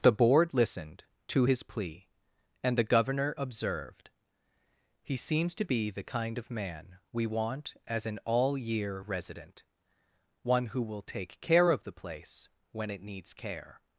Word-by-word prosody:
The 125 - +11
board 130 +9 +6
listened 95 - +1 0.2
to 130 - +4
his 130 0 +4
plea, 95 -4 -7 0.6
and 125 -1 +2
the 115 - +4
Governor 135 +5 +3
observed, 130 -5 -3 0.9
"He 135 - -3
seems 165 +6 +1
to 215 - -1
be 115 - 0
the 100 -1 -8
kind 115 -2 -3
of 120 - -8
man 95 -5 -7 0.2
we 115 -1 +1
want 115 +6 -3
as 115 -1 0
an 105 -1 -4
all 125 +4 +3
year 110 -5 -2
resident, 95 -2 -6 0.8
one 125 0 +3
who 125 +2 -2
will 105 -3 -6
take 95 -2 -8
care 175 +1 +7
of 135 -11 +1
the - - -9
place - - -5 0.2
when 110 -1 -4
it 100 -1 -8
needs 100 -3 -6
care." - - -9
115 Hz, 160 wpm, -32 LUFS, 105-130 Hz, 0.9 s, The